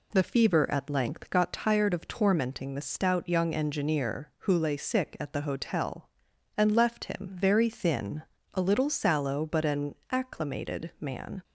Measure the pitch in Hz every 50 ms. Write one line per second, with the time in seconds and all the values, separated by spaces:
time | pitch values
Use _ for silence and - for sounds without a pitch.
0 | _ _ - 190 180 - - 233 226 208 170 156 147 - - 143 139 - 143 139
1 | 127 113 175 - - - - 185 180 - - - - 214 214 208 208 202 180 165
2 | - - - - 214 202 185 160 127 123 131 - 135 139 135 139 - - - -
3 | - 185 185 180 - - 175 170 170 170 - 151 151 151 143 147 143 151 156 147
4 | 127 113 101 113 151 _ _ _ - - 185 170 160 151 147 139 - - - 208
5 | 151 - - - 151 - - 147 147 156 139 135 - - - 170 123 78 - -
6 | - _ _ _ _ _ _ _ _ _ _ - 214 214 208 226 233 233 - -
7 | - - - - - - 190 180 190 190 202 220 233 226 226 - - 175 143 -
8 | 101 101 135 156 - _ _ _ _ _ _ 185 180 180 202 226 269 294 - -
9 | - 185 160 147 139 139 139 143 156 156 - 160 156 151 147 143 143 143 - _
10 | _ _ 254 254 254 _ - - 160 147 131 - - - - - - 160 _ _
11 | - 139 127 - - - - - - _